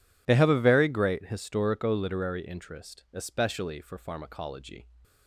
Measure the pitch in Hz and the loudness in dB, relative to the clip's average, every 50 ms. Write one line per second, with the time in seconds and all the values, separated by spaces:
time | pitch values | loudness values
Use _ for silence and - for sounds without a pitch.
0 | _ _ _ _ _ 123 123 127 156 156 151 127 117 123 123 139 151 156 131 107 | _ _ _ _ _ 4 6 6 6 6 4 4 6 6 6 6 4 2 0 0
1 | 101 95 92 - - - 110 98 - - - 107 104 107 110 - - 113 110 104 | 0 0 0 -4 -6 -10 -10 -10 -10 -6 -4 -2 0 0 -2 -2 -2 -2 -2 -2
2 | 95 92 95 92 92 92 90 90 82 - 90 87 - - 85 76 - - - - | -2 -4 -4 -4 -4 -4 -6 -8 -8 -10 -12 -12 -12 -14 -16 -16 -16 -20 -20 -20
3 | _ _ - 92 - - _ - 117 110 - - 95 85 76 73 - - 92 85 | _ _ -14 -12 -12 -8 _ -4 -4 -4 -4 -6 -8 -8 -8 -12 -14 -16 -18 -14
4 | - - 85 80 76 - - - 80 73 67 67 67 - - 69 65 _ _ _ | -12 -12 -10 -10 -12 -14 -12 -10 -10 -10 -10 -14 -16 -18 -20 -20 -20 _ _ _
5 | - _ _ _ _ | -20 _ _ _ _